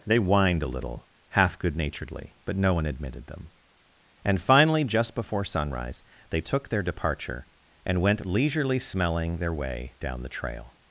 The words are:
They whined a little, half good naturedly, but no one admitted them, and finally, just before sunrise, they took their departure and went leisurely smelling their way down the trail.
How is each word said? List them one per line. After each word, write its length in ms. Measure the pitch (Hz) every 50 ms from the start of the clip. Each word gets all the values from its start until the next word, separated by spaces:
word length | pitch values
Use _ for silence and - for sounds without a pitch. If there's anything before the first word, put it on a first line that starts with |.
| _
They 120 | 101 110
whined 460 | 120 101 90 98 101 98 92 87 82 73
a 40 |
little, 400 | 65 64 64 58 62 58 - - _ _ _ _ _
half 280 | - 104 95 87 - -
good 160 | - 87 73
naturedly, 580 | 82 76 76 - - - - - - - - - _ _
but 120 | 95 95
no 160 | 95 98 95 90
one 120 | 85 78
admitted 420 | 76 67 67 71 65 - - 73
them, 220 | - - - - - _ _ _ _ _ _ _ _ _ _ _ _ _ _ -
and 160 | 104 98 92
finally, 420 | - - 131 139 156 160 156 156 151
just 320 | 110 104 110 117 - -
before 280 | 117 110 - 110 101 98
sunrise, 600 | - - 82 76 73 67 60 62 62 62 - - _ - - - -
they 120 | - 80
took 280 | - - - 139 - -
their 140 | 117 104 90
departure 640 | 87 85 - - 82 73 - - - 62 62 - _ _ _ _ _ _ _ _
and 160 | - 92 90
went 240 | 87 101 104 - -
leisurely 520 | 92 90 110 139 151 143 160 139 131 131
smelling 600 | 127 - - - 95 90 85 82 82 82 85 85
their 160 | 82 87 85 80
way 400 | 76 69 65 62 60 62 - - _
down 220 | - 67 64 62
the 80 | 62 64
trail. 460 | - - - 62 57 57 55 57 _ _ _ _